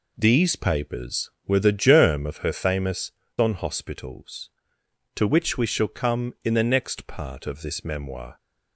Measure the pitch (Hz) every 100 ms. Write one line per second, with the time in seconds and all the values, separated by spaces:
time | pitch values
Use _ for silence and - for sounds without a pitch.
0 | _ - 107 127 175 - - 78 - 62
1 | 60 - - _ - 98 104 101 127 156
2 | 107 73 73 - 82 - 92 95 95 92
3 | - _ _ - 110 101 80 - - -
4 | 67 62 - - - _ _ _ _ _
5 | _ - 104 156 - - 117 - 107 -
6 | 123 120 120 - 113 113 117 127 - -
7 | - - 71 67 - 71 76 - 82 73
8 | 71 64 62 - _ _ _